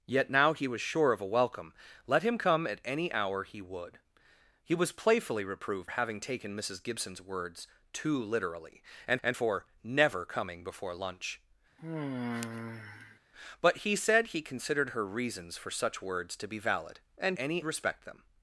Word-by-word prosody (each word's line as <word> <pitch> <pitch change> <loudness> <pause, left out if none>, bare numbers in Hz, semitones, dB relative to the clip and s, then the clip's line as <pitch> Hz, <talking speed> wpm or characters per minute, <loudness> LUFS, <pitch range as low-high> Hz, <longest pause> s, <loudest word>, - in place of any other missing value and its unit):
Yet 135 +2 +2
now 140 +4 +8
he 140 -2 -2
was 115 -4 -3
sure 160 -2 +4
of 105 - -5
a - - -4
welcome, 115 -7 +1 0.3
let - - +5
him 235 +1 +3
come 165 -6 +4
at - - -5
any 160 +7 -1
hour 95 -2 0
he 105 +1 -13
would. 90 -2 -11 0.6
He 170 - +1
was 175 -1 +2
playfully 220 - +3
reproved 95 -1 -5
having 115 -4 -1
taken 110 -3 -6
Missus 100 -3 -4
Gibson's 95 -4 -5
words 90 -2 -7 0.2
too 150 -4 0
literally, 105 -6 -4 0.2
and - - +3
and - - +1
for - - 0 0.2
never 130 -5 +4
coming 90 -1 -5
before 85 - -8
lunch. 90 0 -6 2.2
But 175 +1 +6
he 205 -1 +2
said 225 +4 +6
he 165 -7 -3
considered 140 0 -1
her - - -2
reasons 95 -5 -5
for - - -9
such - - -1
words 90 -2 -4
to - - -8
be 110 -1 -7
valid, - - -1 0.2
and 190 0 +1
any 165 +3 -1
respect 160 0 -2
them. - - -16
115 Hz, 165 wpm, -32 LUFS, 95-155 Hz, 2.2 s, now